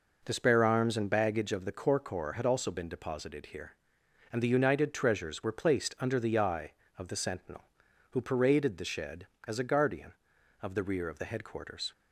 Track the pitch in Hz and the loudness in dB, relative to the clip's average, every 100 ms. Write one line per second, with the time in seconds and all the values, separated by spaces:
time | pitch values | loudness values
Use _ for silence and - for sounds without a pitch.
0 | _ _ - 117 127 117 113 113 117 110 | _ _ -8 0 4 6 6 4 2 0
1 | 101 107 110 107 101 101 98 - - 139 | 2 2 2 0 -2 -4 -4 -2 0 0
2 | - 92 76 85 120 127 - 90 85 82 | 0 -6 -4 -2 0 0 -2 -6 -8 -8
3 | - 78 82 76 - 78 76 _ _ _ | -8 -8 -8 -12 -12 -14 -14 _ _ _
4 | _ _ _ 117 120 127 131 143 147 - | _ _ _ -2 2 4 4 4 0 2
5 | 127 101 80 76 110 - 170 131 - - | 2 2 -2 -4 -6 0 2 2 0 -4
6 | 131 131 113 110 98 82 76 _ _ - | -2 0 2 2 2 0 -8 _ _ -12
7 | 90 101 - 90 - 78 _ _ _ _ | -8 -4 -4 -6 -10 -18 _ _ _ _
8 | _ 131 - 127 127 147 139 87 87 - | _ -6 0 4 6 6 4 -2 -6 -6
9 | 73 85 92 _ - 110 127 147 143 87 | -8 -10 -16 _ -8 -6 0 2 2 -2
10 | 80 _ _ _ _ _ 104 95 95 95 | -12 _ _ _ _ _ -4 -2 0 -2
11 | 85 78 - 110 - - - - - _ | -2 -6 -6 -6 -8 -12 -12 -10 -12 _
12 | _ | _